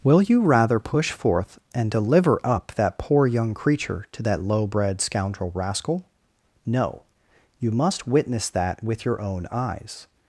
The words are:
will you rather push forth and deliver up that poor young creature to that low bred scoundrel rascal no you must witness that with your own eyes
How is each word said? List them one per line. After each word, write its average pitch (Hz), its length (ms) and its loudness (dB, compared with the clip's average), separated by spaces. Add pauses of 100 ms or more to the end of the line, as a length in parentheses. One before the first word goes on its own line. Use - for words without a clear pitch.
will 151 180 6
you 233 200 4
rather 117 380 4
push 156 340 -2
forth 95 480 -2 (140)
and 113 180 -2
deliver 123 500 2
up 123 340 -2
that 101 220 0
poor 143 300 2
young 113 260 -2
creature 147 600 -2
to 117 100 -10
that 101 180 0
low 107 240 0
bred 98 360 -2
scoundrel 95 520 -4
rascal 101 520 -4 (600)
no 117 380 -2 (560)
you 117 100 -2
must 135 380 -2
witness 123 400 0
that 90 340 -2
with 110 220 -4
your 117 180 -2
own 95 300 -6
eyes - 560 -8 (200)